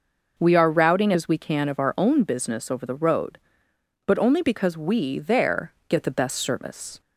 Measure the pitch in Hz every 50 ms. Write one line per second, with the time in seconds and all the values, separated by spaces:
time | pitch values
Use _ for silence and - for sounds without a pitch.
0 | _ _ _ _ _ _ _ _ 170 175 175 170 165 160 156 165 160 165 175 196
1 | 208 208 185 170 - - 160 156 - - 156 147 147 143 139 - 135 131 - -
2 | 175 240 311 311 196 - 123 127 - - 113 110 - - 131 123 - 123 127 143
3 | 160 165 151 101 73 - - _ _ _ _ _ _ _ _ _ _ _ _ _
4 | _ - 196 - 196 240 285 359 349 269 214 - - 180 165 160 151 160 226 240
5 | 156 131 135 151 151 151 226 262 170 - 87 85 - - _ _ _ _ - 156
6 | - - 135 - 127 127 - - - - 123 - - - - - - - - -
7 | _ _ _